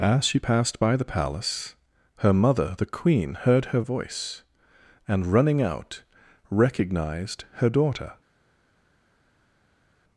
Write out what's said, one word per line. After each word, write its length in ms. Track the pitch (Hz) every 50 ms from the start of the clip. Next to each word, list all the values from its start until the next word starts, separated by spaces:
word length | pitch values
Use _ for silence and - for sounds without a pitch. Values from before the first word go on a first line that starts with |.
As 240 | 104 101 117 143 -
she 140 | - -
passed 420 | 143 - - 117 117 120 - -
by 180 | - 113 110 120
the 160 | 131 127 -
palace, 640 | - 90 73 67 71 92 - - - - - - - _ _ _ _ _ _ _ _
her 160 | - - 104 98
mother, 420 | 95 104 131 135 113 76 78 92
the 80 | - 104
Queen, 480 | - - - - 175 160 113 80 69 -
heard 320 | - - 127 123 131 127
her 140 | - - 123
voice, 640 | 113 123 127 127 - - - - - - - - _ _ _ _ _ _ _ _ _ _ _ _ _
and 180 | - 104 95 92
running 360 | 87 92 117 143 151 147 143
out, 420 | 127 90 73 - - _ - - _ _ _ _ _ - _ _ _ _
recognized 920 | 98 104 117 131 - - 104 90 95 85 78 76 78 82 95 107 - - - _ - -
her 100 | 123 117
daughter. 460 | 117 139 151 151 123 - - - - _ _ _ _ _ _ _ _ _ _ _ _ _ _ _ _ _ _ _ _ _ _ _ _ _ _ _ _ _ _ _ _ _ _ _ _ _ _ _ _